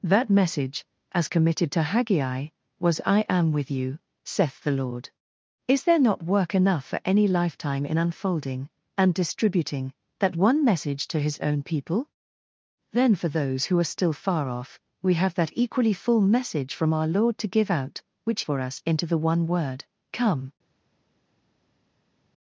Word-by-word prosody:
That 200 +5 +3
message, 160 -8 +2 0.3
as 175 -4 +1
committed 165 -2 +2
to 165 - +2
Haggai, 150 - 0 0.3
was, 170 -2 +1
'I 200 +2 +4
am 170 -3 +3
with 145 -3 -2
you, 130 +1 -4 0.2
saith 160 -9 -2
the 145 - 0
Lord.' 130 -2 -4 0.6
Is 265 +1 +3
there 340 -1 +5
not 220 - +3
work 185 0 +1
enough 185 -7 +3
for - - -4
any 205 +3 +4
lifetime 160 -6 -1
in 160 +3 0
unfolding 160 -6 -3 0.3
and 190 -2 +5
distributing 170 - -1 0.2
that 190 -3 +1
one 240 - +4
message 145 - 0
to 160 - -1
His 150 0 -2
own 150 -1 -1
people? 165 - -3 0.8
Then, 245 -1 +4
for 175 -3 -1
those 140 -4 -1
who 180 - +1
are 170 -2 +1
still 175 -4 0
far 155 -3 -2
off, 125 +1 -8 0.2
we 185 -1 +4
have 180 +1 0
that 170 -4 0
equally 240 -2 +1
full 225 +4 +2
message 195 - +1
from 160 -1 +1
our 155 0 0
Lord 215 +7 +1
to 215 - -3
give 215 +2 +1
out, 140 -7 -2 0.2
which 230 0 -1
For 145 -3 -2
us 130 0 -6
into 165 0 +1
the 165 0 0
one 165 +1 +1
word, 150 -6 -2 0.3
'Come!' 155 - -1
170 Hz, 165 wpm, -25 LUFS, 145-195 Hz, 0.8 s, there